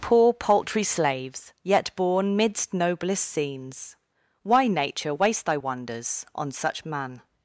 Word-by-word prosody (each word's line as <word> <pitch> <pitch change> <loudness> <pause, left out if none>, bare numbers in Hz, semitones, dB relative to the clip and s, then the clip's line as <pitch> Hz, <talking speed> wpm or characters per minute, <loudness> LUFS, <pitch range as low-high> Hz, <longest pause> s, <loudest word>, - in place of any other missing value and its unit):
Poor, 235 0 +6
paltry 215 -1 +2
slaves! 135 -8 -2
yet 195 +2 +2
born 190 +2 +1
midst 215 -2 +1
noblest 175 +1 0
scenes 135 -3 -6 0.5
Why, 250 +5 +5
Nature, 150 -3 -1
waste 205 +9 +1
thy 160 -3 +1
wonders 125 -4 -5
on 145 -2 -5
such 155 +4 -4
man? 135 -6 -7
165 Hz, 130 wpm, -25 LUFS, 135-200 Hz, 0.5 s, Poor